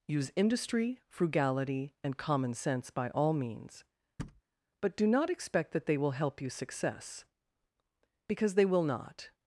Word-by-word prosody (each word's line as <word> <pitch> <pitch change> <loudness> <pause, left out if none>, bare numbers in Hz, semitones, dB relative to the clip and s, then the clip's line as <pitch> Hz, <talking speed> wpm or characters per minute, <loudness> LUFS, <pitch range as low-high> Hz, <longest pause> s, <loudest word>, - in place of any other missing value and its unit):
Use 145 -3 -1
industry, 240 +4 +1
frugality, 135 -5 0
and 135 -2 -3
common 130 -5 0
sense 130 -1 -2
by 125 -2 -3
all 150 +3 +3
means, 120 -8 -6 1.0
but 200 -2 -1
do 215 - +4
not 280 +10 +4
expect 185 - -1
that 165 -2 -2
they 155 -2 +3
will 145 0 +1
help 140 0 -2
you 130 -2 -5
success. - - -6 1.0
Because 210 -1 0
they 205 -1 +8
will 180 -3 +4
not. 130 -7 -5
150 Hz, 145 wpm, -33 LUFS, 135-200 Hz, 1.0 s, they